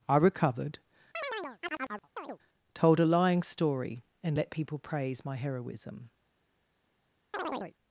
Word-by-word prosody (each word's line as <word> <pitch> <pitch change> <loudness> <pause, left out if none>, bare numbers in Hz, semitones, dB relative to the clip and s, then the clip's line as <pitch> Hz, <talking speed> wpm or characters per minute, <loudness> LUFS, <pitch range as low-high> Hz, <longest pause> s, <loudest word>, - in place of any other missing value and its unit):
I 140 - +7
recovered, 155 -4 +3 1.9
told 160 0 +7
a 165 - +7
lying 175 +2 +5
story, 130 -9 -1 0.2
and 160 -4 -1
let 150 - 0
people 155 -2 -5
praise 130 -4 -4
my 135 -1 -5
heroism. 125 -3 -8
150 Hz, 90 wpm, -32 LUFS, 130-165 Hz, 1.9 s, I